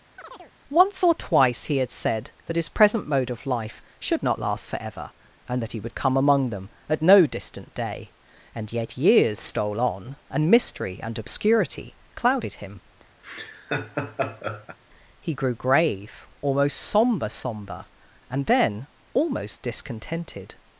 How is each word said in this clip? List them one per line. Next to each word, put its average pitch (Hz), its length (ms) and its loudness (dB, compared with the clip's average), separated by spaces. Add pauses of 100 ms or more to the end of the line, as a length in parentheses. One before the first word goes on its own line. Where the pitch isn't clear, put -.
(720)
Once 370 340 4
or 349 100 6
twice 135 520 2
he 147 120 0
had 131 140 0
said, 113 400 -2 (160)
that 165 100 -4
his 165 140 -2
present 214 360 4
mode 135 220 0
of 120 160 -8
life 117 380 -4 (160)
should - 240 -2
not 123 180 0
last 110 300 -2
for - 120 -4
ever, - 300 -10 (380)
and 123 120 0
that 113 120 -6
he 113 80 -6
would 117 140 -8
come 131 200 0
among 139 360 2
them 95 180 -8 (180)
at 151 140 0
no 175 260 8
distant - 480 -6
day. 107 360 -6 (440)
And 107 160 -6
yet 117 260 -4
years 139 440 4
stole 104 400 2
on, 113 340 -4 (160)
and 151 180 2
mystery 113 540 2
and 113 160 -6
obscurity - 760 2 (200)
clouded 240 400 0
him. 95 240 -12 (2500)
He 160 140 -4
grew 127 220 -2
grave, 127 720 0 (140)
almost 139 380 0
sombre 208 500 2
sombre, 101 580 -4 (420)
and 135 160 -4
then 139 420 0 (260)
almost - 500 -2
discontented. 113 920 -6 (240)